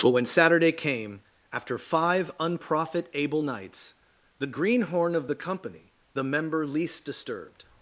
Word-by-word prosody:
But - - +8
when 125 -1 +4
Saturday 165 +3 +7
came, 115 -11 -4 0.3
after - - -4
five 175 +2 +1
unprofit 165 0 -1
able 145 +2 0
nights, 120 -11 -4 0.4
the 140 - -4
greenhorn 175 - +1
of 165 - -1
the 145 - -2
company 185 +5 -9 0.2
the 135 - -1
member 155 +3 -1
least 160 +2 -2
disturbed. 140 -2 -6
160 Hz, 140 wpm, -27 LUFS, 140-170 Hz, 0.4 s, But